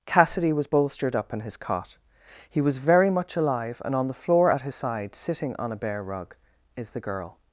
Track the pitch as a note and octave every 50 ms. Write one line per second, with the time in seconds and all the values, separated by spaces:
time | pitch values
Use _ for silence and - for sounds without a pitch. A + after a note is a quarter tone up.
0 | _ - - F#3 E3 - - F#3 E3+ D#3+ D3+ D3 C#3+ - - D3 C#3+ C#3 - -
1 | C#3 C3 A#2+ A2+ G#2 _ - G#2+ A2 A2 - - - - G2+ F2+ - - - _
2 | _ _ _ _ _ - - - - _ - D#3 C#3 D3 C3+ C3 C3 D3+ E3+ F3+
3 | F#3+ G3 F#3 F3+ F3 - - F3 D#3+ D3 C3 A#2+ A2+ A2+ A#2+ - - - C3+ C3
4 | C3 C3 C3 - - - E3+ F3 F3 F3+ - C#3 B2+ C#3+ B2+ - - B2+ A#2 A2
5 | G2+ G2+ - - - - E3 - D#3 C3+ - - A#2 A#2 A2 G#2 A#2 G#2+ G#2 G#2
6 | G2 F#2+ G2 F#2+ F2 _ - _ _ _ _ _ _ _ _ - A#2 - _ A#2+
7 | - G#2+ G2 F#2+ F2 F2 - _ _ _